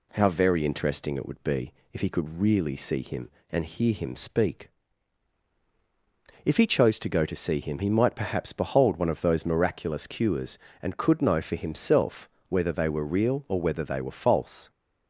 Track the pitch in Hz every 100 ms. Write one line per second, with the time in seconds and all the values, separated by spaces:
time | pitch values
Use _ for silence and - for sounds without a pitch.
0 | _ - 101 82 92 87 76 71 73 69
1 | - 69 - 67 - 67 64 _ _ -
2 | 95 - 78 82 104 104 78 69 - 69
3 | 65 67 60 _ _ 82 80 - 117 104
4 | 71 64 - - 101 - - _ _ _
5 | _ _ _ _ _ _ _ _ _ _
6 | _ _ - - - 147 226 - 120 -
7 | 95 82 78 82 - 76 71 73 101 110
8 | 120 - 101 98 - - 90 139 123 80
9 | 85 78 87 82 85 82 87 - 85 76
10 | - - 113 73 65 - - - 95 -
11 | - 160 127 82 - 82 82 78 - 147
12 | 76 - - _ _ 92 85 78 80 76
13 | 76 90 113 139 139 95 82 78 71 67
14 | 65 - 123 85 - - - _ _ _